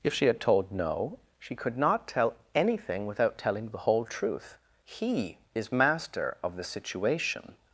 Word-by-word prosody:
If - - +2
she - - +3
had - - +5
told 95 0 +4
no, 90 -5 -3 0.2
she - - -9
could 125 0 -4
not 150 +11 +3
tell 115 0 +2 0.2
anything 215 - +1
without 105 0 +1
telling 105 +3 -2
the - - -10
whole 115 +2 +3
truth! 115 - -4 0.3
He 240 +2 -3 0.2
is 110 +1 -4
master 135 +6 +2
of 90 0 -4
the 90 - -7
situation! 90 - -2
115 Hz, 165 wpm, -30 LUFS, 100-155 Hz, 0.3 s, had